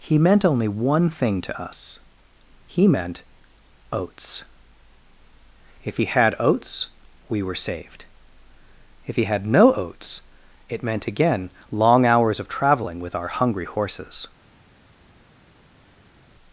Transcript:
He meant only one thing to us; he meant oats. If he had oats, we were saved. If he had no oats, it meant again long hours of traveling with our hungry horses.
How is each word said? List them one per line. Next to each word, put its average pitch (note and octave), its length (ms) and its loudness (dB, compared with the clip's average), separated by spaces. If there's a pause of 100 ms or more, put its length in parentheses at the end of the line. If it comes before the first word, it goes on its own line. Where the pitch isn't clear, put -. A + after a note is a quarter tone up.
He D#3 140 2
meant F#3 260 4
only C3 240 2
one C#3 440 0
thing G#2 300 -2
to - 200 -10
us; - 380 -10 (640)
he F#3 220 2
meant F2+ 360 0 (720)
oats. - 520 -6 (1400)
If A2 140 -6
he - 80 2
had A2+ 340 2
oats, - 520 -2 (360)
we G#2+ 160 -2
were F#2 240 -2
saved. - 380 -10 (1000)
If - 120 -4
he A2 80 0
had G2+ 200 -4
no E3 280 6
oats, - 480 -6 (480)
it A2+ 140 -8
meant A2+ 240 -4
again G#2+ 440 -2 (200)
long A#2 340 4
hours A#2 340 4
of G2 80 -8
traveling A2 540 -2
with F2 140 -8
our F2 140 -6
hungry G2+ 360 -2
horses. - 640 -8 (2250)